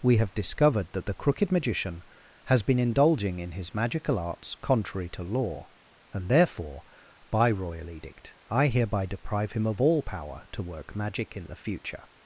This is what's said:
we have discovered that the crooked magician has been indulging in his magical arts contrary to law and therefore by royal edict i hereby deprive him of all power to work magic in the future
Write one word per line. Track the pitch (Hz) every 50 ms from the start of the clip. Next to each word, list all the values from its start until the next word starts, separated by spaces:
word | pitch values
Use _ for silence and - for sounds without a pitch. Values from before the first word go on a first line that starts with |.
we | - 127 120
have | 107 - 95 -
discovered | 110 98 - - - 147 151 123 107 90 - -
that | 95 -
the | - 95
crooked | - - 143 135 - 202 -
magician | 185 175 151 127 - - - 90 85 87 - - - - - - - - -
has | - 131 123 -
been | - 127 123
indulging | 123 120 113 131 143 160 165 117 101 98 90 90
in | 87 87
his | 80 92 90 - -
magical | 107 113 117 156 160 - - 131
arts | 92 85 85 85 - - - -
contrary | - - - 135 113 98 - - 95 90 85
to | - - 90
law | 87 107 131 127 92 78 69 - - - _ _ _ _ _ _ _
and | - 101 92
therefore | 92 123 156 180 - - - 82 73 69 67 - - - - - - - - - -
by | - 110 117 120
royal | 107 95 95 85 85 82 80 82
edict | 85 78 76 73 - - - - - _ _ -
i | 107 123 147
hereby | 139 110 123 117 104 - 101 95
deprive | 92 101 - - - 107 104 107 107 -
him | 117 110
of | 110 107 95
all | 127 151 170 156 -
power | - 95 85 76 76 67 - - - -
to | - 92
work | 87 82 78 76 - -
magic | 104 104 107 98 - 110 - -
in | 101 87
the | 80 85
future | - - 113 98 78 - - - - - - _ _ -